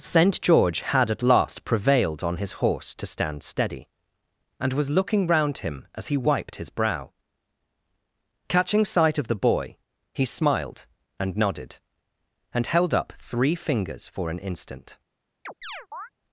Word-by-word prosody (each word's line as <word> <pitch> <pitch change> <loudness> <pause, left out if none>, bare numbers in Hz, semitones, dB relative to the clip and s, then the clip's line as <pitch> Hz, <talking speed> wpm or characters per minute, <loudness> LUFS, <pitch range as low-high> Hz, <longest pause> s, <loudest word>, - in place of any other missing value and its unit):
Saint 175 +3 +4
George 90 - +4
had 130 -5 +2
at 110 - -4
last 125 +1 +3
prevailed 115 - +1
on 85 0 -2
his 95 +2 -3
horse - - 0
to - - -5
stand 75 -2 -2
steady, - - -3 0.7
and 130 0 -1
was 145 +1 0
looking 190 +4 +1
round 155 -4 +2
him 70 -5 -8
as - - -1
he 145 - 0
wiped 130 - -1
his - - -7
brow. - - -2 1.4
Catching 210 +4 +3
sight 160 -5 +3
of 135 - -2
the 115 - -1
Boy, 100 - 0 0.4
he 135 - 0
smiled 125 - +1 0.3
and 95 0 -4
nodded, 100 - -2 0.8
and 120 -1 0
held 170 0 +2
up - - 0
three 135 +8 -1
fingers 105 - -3
for 85 -4 -5
an 85 - -6
instant. 95 -3 -7
125 Hz, 145 wpm, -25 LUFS, 95-160 Hz, 1.4 s, Saint